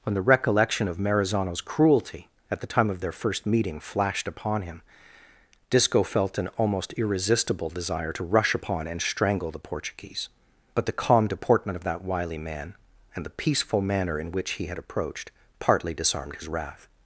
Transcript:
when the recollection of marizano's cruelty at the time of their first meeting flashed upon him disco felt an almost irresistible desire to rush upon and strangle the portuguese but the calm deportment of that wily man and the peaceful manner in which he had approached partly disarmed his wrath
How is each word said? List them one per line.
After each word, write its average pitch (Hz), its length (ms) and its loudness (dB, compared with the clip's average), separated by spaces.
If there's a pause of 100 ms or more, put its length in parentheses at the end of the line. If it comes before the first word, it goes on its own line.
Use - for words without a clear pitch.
when 104 120 0
the 95 60 2
recollection 113 640 4
of 87 100 -4
marizano's 98 640 0
cruelty - 680 2 (180)
at 101 100 -4
the - 80 -8
time 110 220 4
of 92 120 -4
their 90 100 -4
first - 340 -4
meeting 104 340 2
flashed - 480 -2
upon 107 360 -4
him 85 180 -12 (880)
disco 120 320 4
felt 98 380 0
an 92 80 -2 (100)
almost 104 360 0
irresistible 101 760 0
desire 85 440 -4
to - 100 -6
rush 104 320 4
upon 80 320 -4
and 85 120 -6
strangle 98 520 0
the 78 80 -12
portuguese - 680 -10 (440)
but 95 140 0
the - 120 -4
calm 113 280 4
deportment 101 480 2
of 85 80 -8
that 87 200 -4
wily 87 360 -2
man 78 340 -8 (420)
and 90 80 -6
the - 140 -10
peaceful - 440 0
manner 95 380 0
in 82 120 -6
which 92 220 -4
he 95 120 -6
had 87 140 -8
approached - 500 -6 (300)
partly 87 340 2
disarmed 76 420 -4
his 80 120 -12
wrath 78 400 -8 (180)